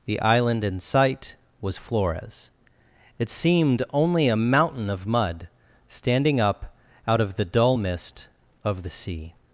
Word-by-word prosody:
The 105 -1 -3
island 115 0 +3
in 95 -3 -3
sight 130 +8 +1 0.3
was 95 -3 -5
Flores. 90 - -4 0.7
It 115 -2 -3
seemed 155 -7 +4
only 155 0 +2
a 110 - +3
mountain 120 -1 +2
of 95 -1 -6
mud 100 -7 -2 0.4
standing 135 +2 +1
up 100 -2 -1 0.4
out 115 0 +3
of 100 -4 -1
the 105 - -1
dull 120 +7 +3
mist 90 -8 -4 0.4
of 100 -3 -3
the 90 - -9
sea. 85 -3 -8
110 Hz, 145 wpm, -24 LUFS, 95-130 Hz, 0.7 s, seemed